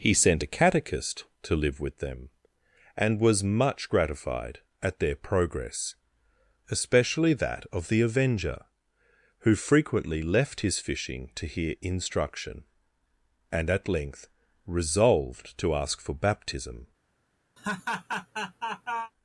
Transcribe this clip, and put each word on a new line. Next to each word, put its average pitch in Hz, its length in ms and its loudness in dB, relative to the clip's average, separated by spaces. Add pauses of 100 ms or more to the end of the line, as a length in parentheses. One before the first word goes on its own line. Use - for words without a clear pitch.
He 104 80 6
sent 85 280 4
a - 60 -2
catechist - 760 0 (180)
to - 140 0
live 73 240 0
with 69 180 -6
them, 65 320 -10 (680)
and 107 240 0
was 107 240 6
much 113 460 0
gratified 67 680 -2 (200)
at - 200 -4
their 71 160 0
progress, - 800 -2 (760)
especially 139 640 2
that 64 380 -4
of 87 160 -4
the 113 140 4
avenger, 113 600 0 (760)
who - 160 6
frequently 110 680 2
left 101 400 0
his 90 160 0
fishing 65 560 -8
to - 140 -8
hear 80 340 -4
instruction, - 840 -6 (880)
and 82 200 0
at 98 160 0
length 73 420 -4 (380)
resolved 85 880 0
to 85 160 0
ask 71 260 -2
for - 140 -8
baptism. 65 720 -4 (2250)